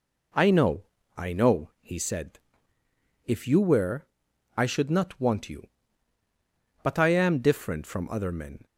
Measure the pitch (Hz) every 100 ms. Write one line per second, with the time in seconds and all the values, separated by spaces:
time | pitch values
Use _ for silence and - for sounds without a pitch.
0 | _ _ _ 147 190 180 113 73 _ _
1 | _ - 90 87 123 90 76 _ _ 87
2 | - 92 73 _ _ _ _ _ _ _
3 | _ _ - 113 - 160 196 127 92 131
4 | _ _ _ _ _ - 123 - 139 170
5 | 185 - 123 107 - 73 - _ _ _
6 | _ _ _ _ _ _ _ _ 139 165
7 | 160 175 185 156 135 143 - 80 - 101
8 | 87 110 95 85 73 73 -